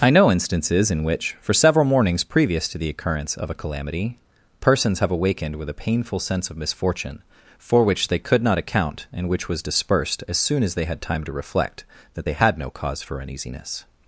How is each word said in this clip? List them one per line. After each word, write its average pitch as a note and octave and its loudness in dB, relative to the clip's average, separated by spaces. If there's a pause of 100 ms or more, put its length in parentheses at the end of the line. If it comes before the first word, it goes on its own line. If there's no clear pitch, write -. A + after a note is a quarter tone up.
I B2+ 6
know D#3+ 8
instances F2+ 2
in D#2 0
which, D#2+ -2
for - -2
several D#3 6
mornings A#2+ 2
previous G#2 0
to D#2+ -10
the D#2 -2
occurrence D2+ -4
of - -6
a - -4
calamity, D#2 -6 (420)
persons B2+ 2
have F#2 2
awakened E2+ 0
with D2+ -6
a - -10
painful A2+ -2
sense F#2 -4
of D#2 -10
misfortune, D#2 -4 (380)
for A#2+ 4
which G2 2
they F2+ 0
could A#2 2
not A2 2
account, D#2+ -2
and F2+ -4
which F2+ -2
was E2 -4
dispersed - -2
as E2+ -2
soon D3 0
as F2+ 0
they E2 -2
had E2 -4
time D#2+ -2
to C#2+ -8
reflect - -4 (300)
that - -8
they - -2
had G#2+ 2
no C#2 -6
cause - -6
for C#2 -8
uneasiness. C2+ -12 (240)